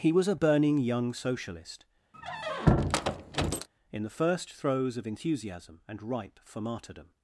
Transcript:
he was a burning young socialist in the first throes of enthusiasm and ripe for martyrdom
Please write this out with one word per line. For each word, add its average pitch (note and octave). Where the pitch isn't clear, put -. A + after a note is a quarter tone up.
he D#3+
was F3+
a G3+
burning D3
young A#2+
socialist G2+
in G#2+
the G#2+
first E3+
throes C3
of A2+
enthusiasm G#2+
and G#2
ripe A2
for -
martyrdom G#2